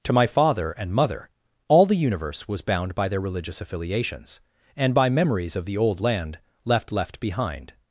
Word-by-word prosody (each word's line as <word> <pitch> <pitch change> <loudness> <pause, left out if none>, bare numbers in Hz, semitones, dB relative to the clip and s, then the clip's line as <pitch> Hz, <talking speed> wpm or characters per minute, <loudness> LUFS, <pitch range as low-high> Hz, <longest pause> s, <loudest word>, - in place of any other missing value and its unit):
To 135 - +1
my 125 0 +6
father 120 - +2
and 90 +1 -8
mother - - 0 0.4
all 165 +5 +9
the 210 +1 +2
universe 100 - -2
was 100 -2 -5
bound 95 -3 -2
by 100 +1 0
their 95 0 -2
religious 95 -3 -5
affiliations 95 +7 -5 0.3
and 130 -2 +1
by 130 -2 +5
memories 120 - +1
of 95 -3 -4
the 100 +1 -5
old 105 -4 +1
land 90 -10 -2 0.3
left - - +1
left - - -4
behind. - - -5
100 Hz, 180 wpm, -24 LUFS, 90-130 Hz, 0.4 s, all